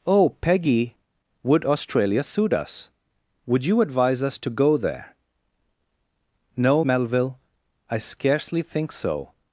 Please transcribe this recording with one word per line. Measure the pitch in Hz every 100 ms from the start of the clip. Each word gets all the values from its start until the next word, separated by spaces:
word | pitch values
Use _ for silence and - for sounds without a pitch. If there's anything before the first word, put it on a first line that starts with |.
| -
"Oh, | 202 165
Peggy! | - 165 185 165 117 117 _ _ _ _ _
would | 123 160
Australia | 135 147 - 123 101 107
suit | 143 - 214
us? | 98 71 - - _ _ _ _ _ -
Would | 127
you | 135 226
advise | 185 131 127 127
us | 135 -
to | 127
go | 117 143 151
there?" | 92 64 - _ _ _ _ _ _ _ _ _ _ _ _ _ _
"No, | - 127 151
Melville, | 143 127 120 123 131 131 _ _ _ _ _
I | 113
scarcely | - - 135 151 - 165
think | 165 156 156
so. | - 92 73 67 _ _